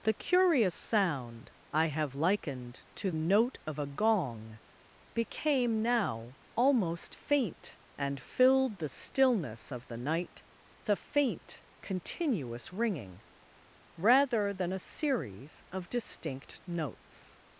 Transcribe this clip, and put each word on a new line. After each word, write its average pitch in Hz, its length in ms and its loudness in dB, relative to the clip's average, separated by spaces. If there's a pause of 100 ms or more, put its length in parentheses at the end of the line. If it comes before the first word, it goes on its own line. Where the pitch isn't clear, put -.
The 220 100 2
curious 330 600 2
sound 131 800 -2 (220)
I 160 140 2
have 143 280 -2
likened 139 720 -2 (100)
to 190 200 -2
note 196 500 2
of 147 140 -4
a 143 80 -2
gong 139 720 -2 (560)
became 240 680 0
now 143 560 0 (180)
almost 226 640 2
faint, - 680 -2 (160)
and 139 240 -2
filled 262 600 4
the 151 100 -2
stillness 202 840 0
of 123 180 -6
the 117 80 -6
night 156 440 -2 (460)
a 208 80 4
faint, - 680 -2 (180)
continuous 180 920 -2
ringing 151 520 -4 (720)
rather 214 580 4
than 180 180 -2
a 190 80 -2
series 143 920 -4
of 185 180 -6
distinct - 760 -4
notes. - 720 -6 (200)